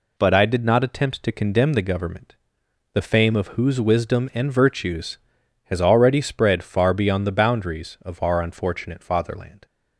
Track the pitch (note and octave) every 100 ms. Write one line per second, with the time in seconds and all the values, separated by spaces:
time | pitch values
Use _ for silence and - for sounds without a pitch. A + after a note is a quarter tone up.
0 | _ _ G2 F#2+ G#2+ A#2+ A#2 A#2+ B2+ -
1 | C#3 - - - G#2 G2+ D3 B2+ F#2 F2+
2 | F2 F2 - _ _ _ _ _ _ G2+
3 | - A2+ A2 A2 F#2+ - C3 C3 A2 A2+
4 | A2+ B2 C3 A#2 C#3 B2+ C3+ - F#2+ D#2+
5 | - - _ _ _ _ _ F2+ F2 A#2+
6 | B2 C#3+ - - A2 F#2 - - F#2 F#2+
7 | G2+ G2 G2+ G2 A2 A#2+ F2+ D#2+ - -
8 | F#2 F2 E2+ F2 E2+ - F2+ E2+ - E2
9 | - F2 E2+ F#2+ E2 - _ _ _